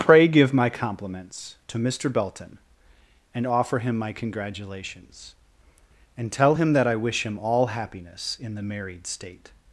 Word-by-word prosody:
Pray 160 0 +10
give 145 -5 +6
my 125 -3 +4
compliments 100 -6 -8
to - - -7
Mister 130 +4 -1
Belton, 110 -7 -4 0.8
and 120 0 -2
offer 125 +1 +1
him 120 -1 -2
my 110 -1 -4
congratulations, 100 -4 -10 0.8
and 115 -2 -6
tell 140 +7 +5
him 160 0 +2
that 135 -4 +5
I 115 - +2
wish 115 +1 -1
him 105 -2 -6
all 120 +4 +2
happiness 95 -6 -7
in 110 -5 -10
the 105 - -9
married 95 -4 -9
state. 90 -2 -10
115 Hz, 155 wpm, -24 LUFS, 100-125 Hz, 0.8 s, Pray